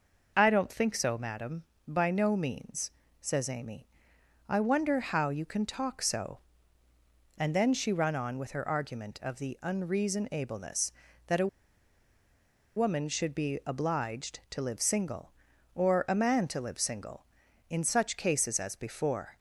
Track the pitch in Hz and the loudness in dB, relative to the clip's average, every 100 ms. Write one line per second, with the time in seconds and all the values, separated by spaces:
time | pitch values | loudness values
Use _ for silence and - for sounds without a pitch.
0 | _ _ _ - 214 208 - - 226 - | _ _ _ 6 8 6 2 0 0 2
1 | 127 117 117 107 117 165 - _ - 156 | 0 0 -4 -6 -6 -8 -10 _ -4 2
2 | 175 190 208 208 147 87 - - - _ | 2 4 4 2 0 -4 -8 -8 -8 _
3 | _ _ - 147 127 127 113 104 - _ | _ _ -2 0 0 -6 -8 -12 -16 _
4 | _ _ _ _ - 202 214 285 302 277 | _ _ _ _ -2 0 2 2 2 0
5 | - 165 147 147 160 208 214 - 262 - | 0 0 0 -2 -4 -2 -2 -2 -6 -2
6 | - 113 - - _ _ _ _ _ _ | -2 -2 -6 -10 _ _ _ _ _ _
7 | _ _ _ - 156 170 233 254 - 175 | _ _ _ -4 0 4 4 2 0 2
8 | 156 151 120 127 135 147 - 151 147 117 | 2 0 -4 -4 -6 -4 -2 -2 -2 -8
9 | 104 - 131 123 139 - 170 190 175 196 | -10 -8 -8 -6 -8 -6 -4 -4 0 0
10 | 208 196 202 156 127 110 92 - - - | 0 -2 -4 -4 -4 -6 -6 -4 -4 -6
11 | - - - 175 196 _ _ _ _ _ | -20 -20 -2 0 0 _ _ _ _ _
12 | _ _ _ _ _ _ _ 214 226 156 | _ _ _ _ _ _ _ 0 0 2
13 | 151 - 160 143 147 139 - 135 160 160 | -2 -2 -2 -2 -2 -2 -4 -2 0 0
14 | 113 117 - - _ - 131 113 - 214 | -2 -6 -10 -14 _ -4 -4 0 0 0
15 | 175 95 85 _ _ _ _ - 185 185 | -2 -6 -10 _ _ _ _ 2 4 4
16 | - 190 233 254 170 147 120 90 - 110 | 4 2 4 4 2 -2 -6 -4 -4 -4
17 | - - _ _ _ _ _ 165 160 240 | -8 -14 _ _ _ _ _ -2 2 2
18 | 220 - 185 147 - 110 98 - 117 - | 2 0 2 2 2 0 -4 -8 -10 -2
19 | 151 117 - - | 0 0 -4 -16